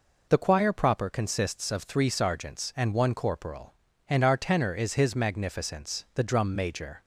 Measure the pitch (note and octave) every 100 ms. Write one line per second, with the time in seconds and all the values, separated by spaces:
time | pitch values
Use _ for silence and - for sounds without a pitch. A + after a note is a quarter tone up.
0 | _ _ _ D3 - F#3+ G#3 - C3+ A2
1 | F#2+ - G#2 - G2 - - G2 - C#3
2 | C3+ - G2 E2 D2+ - - - A#2 G#2
3 | B2+ A#2+ A2+ E2 E2+ C#2+ - _ _ _
4 | _ C#3 C3 C3+ - F#3 A2 F2 A2+ -
5 | C#3 A#2+ A2+ G2+ F#2+ - - D#2 D2 -
6 | - - A#2 A#2+ G2+ F#2+ F2+ - - -